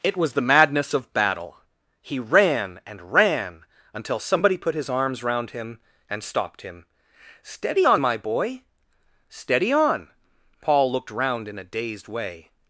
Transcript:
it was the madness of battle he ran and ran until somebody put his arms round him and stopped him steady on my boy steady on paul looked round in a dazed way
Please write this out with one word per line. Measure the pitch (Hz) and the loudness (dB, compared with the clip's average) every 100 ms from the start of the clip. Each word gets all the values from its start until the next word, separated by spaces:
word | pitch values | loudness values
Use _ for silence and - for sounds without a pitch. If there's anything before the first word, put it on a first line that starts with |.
it | 185 185 | -2 0
was | 156 | 0
the | 143 123 | 0 4
madness | 143 151 143 143 | 6 6 4 0
of | 139 - | -2 -2
battle | - 101 90 85 - _ _ _ _ | 0 0 0 -8 -16 _ _ _ _
he | - 135 | -8 -8
ran | 110 175 190 131 98 90 - | 4 4 6 2 -4 -10 -16
and | 101 87 | -16 0
ran | 147 208 143 95 82 _ _ _ | 4 4 2 -4 -12 _ _ _
until | 107 107 113 | -12 -4 -4
somebody | - 175 190 185 | 0 2 2 2
put | 170 | -2
his | 156 139 | -4 -4
arms | 127 135 123 | -2 -2 -2
round | 120 120 117 | -2 -2 -4
him | 120 113 113 _ _ _ | -8 -10 -14 _ _ _
and | 104 | -10
stopped | - 123 92 - | -4 -4 -4 -8
him | 98 87 _ _ _ _ - - | -16 -16 _ _ _ _ -20 -20
steady | - - - 392 | -20 -8 -2 2
on | 330 202 | 4 4
my | 131 113 | 2 0
boy | 107 117 214 254 _ _ _ _ _ _ _ | -2 -2 -2 -6 _ _ _ _ _ _ _
steady | - - 127 208 | -18 -2 0 2
on | 294 302 127 82 _ _ _ _ _ | 2 2 0 -6 _ _ _ _ _
paul | - 143 131 | 2 4 4
looked | 127 - | 0 -4
round | 110 131 120 104 | -2 -2 -2 -6
in | 101 | -10
a | |
dazed | 92 110 117 104 - | -8 -6 -6 -8 -8
way | 113 101 85 - _ | -6 -6 -10 -18 _